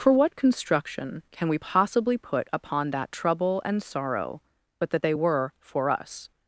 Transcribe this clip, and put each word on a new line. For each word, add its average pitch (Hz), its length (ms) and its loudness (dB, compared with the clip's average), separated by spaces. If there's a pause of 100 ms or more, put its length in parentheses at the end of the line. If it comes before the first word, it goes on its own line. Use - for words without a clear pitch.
For 269 100 6
what 277 240 4
construction 156 920 0
can - 180 -2
we 156 120 2
possibly 220 600 2
put - 360 -4
upon 147 400 -4
that 135 180 -6
trouble 180 540 0
and 208 180 -2
sorrow, 120 600 -4 (360)
but 170 120 -4
that 160 120 0
they 156 140 0
were 151 480 0
for 131 280 -2
us - 420 -4 (180)